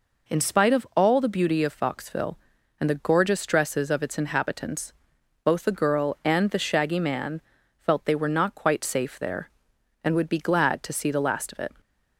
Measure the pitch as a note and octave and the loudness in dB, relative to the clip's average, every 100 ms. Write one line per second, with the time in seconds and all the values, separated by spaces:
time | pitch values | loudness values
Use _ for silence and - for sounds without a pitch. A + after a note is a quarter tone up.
0 | _ _ _ D#3 - - G#3 C4 - - | _ _ _ -4 2 4 4 2 0 2
1 | G3 C4 B3+ F#3+ E3+ D#3+ D3+ - C3 - | 4 4 2 0 0 2 0 -2 -4 -4
2 | - - - - _ _ _ _ D3+ D3 | -8 -6 -6 -8 _ _ _ _ -2 -2
3 | - E3 F#3+ G3 - E3 D3+ D3+ C#3+ D3 | 2 2 4 -2 0 0 0 -4 -2 -2
4 | D3 - D3+ C#3 - - - D3+ - _ | -2 -4 -2 -2 -2 -6 -8 -8 -10 _
5 | _ _ _ _ - E3+ - G3 D3+ D3 | _ _ _ _ 0 2 -2 0 0 0
6 | C#3+ - D#3 E3 G3+ G3 - D#3+ D3+ F3 | -2 -2 0 2 2 -2 0 0 0 -2
7 | D#3+ B2+ C#3+ D#3+ _ _ _ _ - D3+ | -2 -2 -6 -10 _ _ _ _ 0 0
8 | - D3+ D3+ D#3 G3 - D#3+ D#3 - C3+ | 0 0 0 0 0 0 0 0 -2 -2
9 | B2+ - - F#2 - _ _ _ _ _ | -4 -6 -8 -8 -10 _ _ _ _ _
10 | D#3 E3 D#3+ D#3+ - F3 C#3+ - - - | -2 0 0 -2 2 2 2 0 -6 -4
11 | D3 C#3+ C#3+ G#2 - - - - _ _ | -2 0 0 -2 -6 -8 -10 -10 _ _
12 | _ | _